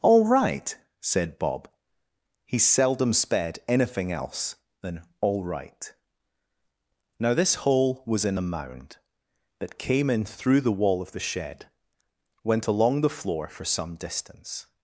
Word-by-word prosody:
"All 225 0 +8
right," 240 - +2 0.2
said 85 -6 -1
Bob. - - -4 0.8
He 125 - -2
seldom 130 0 +5
sped 85 -5 +1
anything 120 -7 0
else 85 - -4 0.3
than 85 -3 -9 0.2
All 100 -1 0
right. 85 -7 -9 1.3
Now 120 +2 +2
this 175 +2 +4
hole 130 -1 +1
was 110 -2 0
in 100 -2 0
a 95 - -2
mound 70 -7 -8 0.6
that - - -9
came 135 +1 +1
in 110 -3 +1
through 130 +6 +2
the 120 -4 +1
wall 95 -2 +1
of - - -11
the - - -9
shed, - - -6 0.8
went 110 0 0
along 115 +6 +2
the 150 - +3
floor 80 - -5
for - - -14
some 85 +1 -1
distance. - - -8
110 Hz, 140 wpm, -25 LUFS, 90-130 Hz, 1.3 s, All